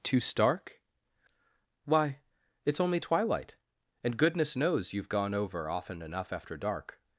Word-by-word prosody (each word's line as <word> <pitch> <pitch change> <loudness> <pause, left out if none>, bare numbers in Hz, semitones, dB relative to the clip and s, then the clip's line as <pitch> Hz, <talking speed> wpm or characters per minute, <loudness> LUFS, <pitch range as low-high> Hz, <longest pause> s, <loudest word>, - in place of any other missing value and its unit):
"Too 130 - +4
stark? 120 - +2 1.0
Why, 150 -2 +3 0.5
it's 145 0 +2
only 180 -1 +3
twilight. 170 +6 0 0.5
And 120 -1 -1
goodness 155 -2 +3
knows 130 - +1
you've 100 -1 -5
gone 100 -1 0
over 90 -6 -2
often 90 -1 -5
enough 90 +4 -6
after - - -7
dark." - - -5
125 Hz, 135 wpm, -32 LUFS, 95-155 Hz, 1.0 s, Too